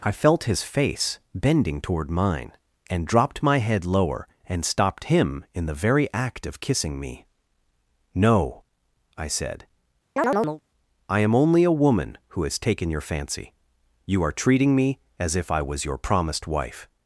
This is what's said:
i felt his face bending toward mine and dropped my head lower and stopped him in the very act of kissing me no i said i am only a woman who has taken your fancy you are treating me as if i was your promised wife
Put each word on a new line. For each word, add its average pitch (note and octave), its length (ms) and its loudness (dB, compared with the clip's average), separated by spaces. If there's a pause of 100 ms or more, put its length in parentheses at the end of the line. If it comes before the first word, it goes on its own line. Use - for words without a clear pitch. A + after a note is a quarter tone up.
i G#2 80 0
felt D#3 340 2
his G2+ 180 0
face - 560 -4 (160)
bending G2+ 440 2
toward D#2 300 -2
mine E2 440 -2 (360)
and E2+ 180 -4
dropped A#2 360 2
my C#3+ 160 2
head G#2+ 260 -2
lower F2+ 420 0 (200)
and E2+ 180 -4
stopped - 400 -2
him F#2 480 0
in E2+ 140 -4
the D#2 80 -4
very A#2+ 360 0
act - 360 -6
of - 120 -12
kissing D2+ 400 -4
me C2+ 280 -12 (880)
no F#2+ 480 2 (520)
i D#2 120 -8
said - 380 -6 (1400)
i G2 100 2
am G#2+ 160 4
only E3 280 6
a E3+ 160 4
woman G2+ 360 2 (140)
who F2 140 -2
has C#2+ 140 -4
taken F#2 320 -2
your D2+ 120 -2
fancy - 520 -8 (520)
you F#2+ 180 2
are D2+ 80 0
treating C3 420 4
me C3+ 260 0 (200)
as E2+ 160 -2
if E2+ 160 -2
i D#2 100 0
was C#2+ 220 -6
your C#2 140 -4
promised E2+ 500 -2
wife D2 400 -6 (180)